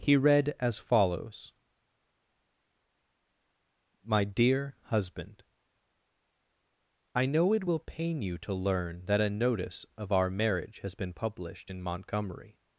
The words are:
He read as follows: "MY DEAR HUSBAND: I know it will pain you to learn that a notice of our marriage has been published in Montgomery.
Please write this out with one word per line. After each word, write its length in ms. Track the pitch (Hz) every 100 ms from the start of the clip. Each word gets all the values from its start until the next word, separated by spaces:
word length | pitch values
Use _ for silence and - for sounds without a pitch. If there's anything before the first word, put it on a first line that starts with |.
He 160 | - 143
read 380 | 143 147 143 -
as 200 | 123 113
follows: 720 | - 117 92 87 117 - - _ _ _ _ _ _ _ _ _ _ _ _ _ _ _ _ _ _ _ _ _ _ _ _ _
"MY 220 | 107 107
DEAR 540 | 101 98 120 135 139 -
HUSBAND: 600 | - 110 95 - 90 107 _ _ _ _ _ _ _ _ _ _ _ _ _ _ _ _ _ 123
I 100 | 131
know 260 | 151 180
it 120 | 220
will 160 | 180 165
pain 420 | - - 165 160
you 160 | 95 87
to 160 | -
learn 540 | 95 95 92 87 87 92
that 160 | 104
a 80 | 104
notice 560 | 104 123 107 - - - -
of 160 | 98
our 160 | 95 92
marriage 520 | 95 110 90 - -
has 120 | 98
been 220 | - 92
published 560 | 85 113 95 85 90 -
in 120 | 92
Montgomery. 800 | 90 87 - 107 101 - 107 _ _